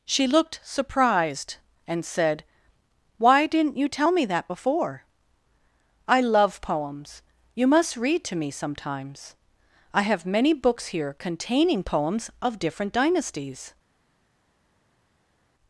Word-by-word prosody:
She 270 -1 +2
looked 315 +3 +2
surprised 230 - 0 0.3
and 165 0 -4
said: 160 -1 -1 0.8
"Why 265 +6 +7
didn't 310 -3 0
you 280 +2 +1
tell 295 +3 +1
me 345 -6 +2
that 175 -6 -3
before? 260 - -3 1.0
I 250 +1 +5
love 210 -4 +3
poems. 145 -1 -7 0.3
You 250 +3 +1
must 325 0 +4
read 295 +9 0
to 190 - -6
me 150 -4 -4
sometimes. 140 -2 -9 0.6
I 200 - +4
have 205 -4 -1
many 225 - +3
books 250 -6 0
here 150 -7 -5
containing 215 - 0
poems 175 +7 -2
of 240 -3 -3
different 180 +5 -4
dynasties." 235 - -2
220 Hz, 120 wpm, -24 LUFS, -, 1.0 s, Why